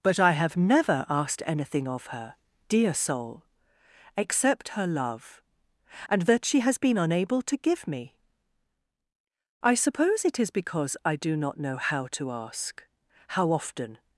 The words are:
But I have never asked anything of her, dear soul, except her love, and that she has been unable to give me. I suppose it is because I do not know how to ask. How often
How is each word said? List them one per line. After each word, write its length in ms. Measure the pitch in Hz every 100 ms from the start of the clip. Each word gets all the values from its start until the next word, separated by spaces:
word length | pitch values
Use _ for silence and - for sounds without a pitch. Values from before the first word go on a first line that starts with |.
But 160 | 190 185
I 120 | 180
have 260 | 151 165 180
never 480 | 180 285 320 143 -
asked 340 | 147 147 -
anything 420 | - 151 139 147 131
of 200 | 127 -
her, 280 | 123 113 - _ _ _
dear 240 | 220 220
soul, 520 | - - 131 117 117 _ _ _ _ _ _ - -
except 520 | - - 262 277 -
her 180 | 214 185
love, 540 | 156 123 117 - - _ _ _ _ _ - -
and 140 | 202
that 220 | 175 233
she 160 | - 285
has 160 | 240 254
been 200 | 262 220
unable 440 | 165 170 190 254
to 140 | - 285
give 300 | 320 349 -
me. 280 | 135 120 _ _ _ _ _ _ _ _ _ _ _ _ _ _ _
I 140 | 240
suppose 480 | 247 294 269 339 440
it 160 | 349 -
is 120 | 220
because 440 | 196 - 170 139 -
I 140 | 170 151
do 180 | 165
not 240 | 156 143 -
know 160 | 139
how 320 | 131 - 147 127
to 200 | - 135
ask. 520 | 120 113 - - - _ _ _ _ -
How 220 | 190 170
often 480 | 160 - - 113 110 _